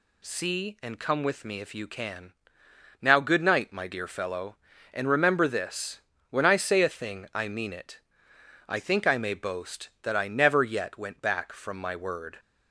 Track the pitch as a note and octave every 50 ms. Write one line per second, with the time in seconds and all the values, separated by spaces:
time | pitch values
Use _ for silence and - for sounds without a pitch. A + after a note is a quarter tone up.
0 | _ _ _ _ - - - - E3+ F3 F3+ F3+ F#3+ G#3 G#3 _ - A#2+ A2+ -
1 | - - D3+ D3+ C#3+ C#3 C3+ - - A2 G#2 G2 G#2 - - G#2+ G#2+ G2 - -
2 | A#2 G#2+ F#2 F2+ F2+ F#2 _ _ _ _ _ _ _ _ - - - - - _
3 | - C3 C#3 C#3+ C#3+ B2 E3 D#3+ D#3+ F#3+ F#3 C#3+ G#2+ _ G2 F#2+ F#2 F#2 F#2 F#2
4 | F2+ F2 - - F#2 F2+ F#2 F2+ F#2 G2+ - _ _ _ _ - - _ - -
5 | B2+ C3+ C#3 D3 E3+ F3+ F#3 F3 E3+ C#3+ A#2+ G#2 F2+ F2+ - - - - - -
6 | _ _ _ _ _ _ - B2+ D3 F3 G3 F#3+ - - G3+ F#3+ F3+ D#3 - -
7 | B2 G#2+ G2 F#2+ F#2 - _ G#2+ A2 G#2 G2+ A2+ A2+ G#2 F2+ F2 - - - -
8 | _ _ _ _ _ _ - - - - - - _ - G#2 G#2+ - - F#3 G#3
9 | - E3 C#3 B2 A2 G#2 G2+ G2 - G2+ F#2 F2+ F2 - - - - - _ _
10 | - A#2 A2 G#2 G2 G2+ G#2 B2+ D3 D3 C#3+ C#3+ C3 A2 A2 G2+ F2+ - - -
11 | G#2 G2+ G2 _ - G#2+ G2 F2+ E2+ - - - - G#2 G2 F#2+ F#2 F2+ F2+ F2
12 | F2+ F#2 F2 E2+ E2 E2 - - _ _ _ _ _ _